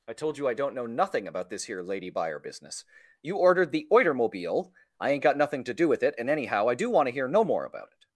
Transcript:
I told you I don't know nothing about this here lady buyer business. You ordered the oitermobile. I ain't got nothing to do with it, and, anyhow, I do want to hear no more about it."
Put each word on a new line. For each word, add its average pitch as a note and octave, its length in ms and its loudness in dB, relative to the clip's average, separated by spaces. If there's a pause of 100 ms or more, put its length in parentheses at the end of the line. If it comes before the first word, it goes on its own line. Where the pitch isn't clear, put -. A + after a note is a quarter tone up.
I A2+ 60 -12
told D3+ 240 -4
you C#3+ 100 -2
I B2 60 0
don't B2 220 -4
know B2 120 -6
nothing A#2+ 400 -2
about F2+ 220 -6
this G#2 160 -8
here F#2+ 160 -8
lady F#2 280 -6
buyer E2 300 -4
business. - 460 -14 (360)
You F3+ 160 -8
ordered F3+ 340 4
the D3+ 200 -2
oitermobile. B2+ 800 2 (280)
I A#2+ 120 0
ain't - 120 0
got C#3+ 140 4
nothing C#3+ 280 0
to B2 80 -6
do E3 140 2
with A#2+ 160 2
it, C#3+ 140 2
and, A#2+ 120 -4
anyhow, A2 380 0
I B2 80 2
do G3+ 140 -2
want E3 180 4
to A#2+ 60 -4
hear C3 140 -4
no F#3+ 160 2
more G#2 220 0
about - 260 -14
it." - 140 -20 (100)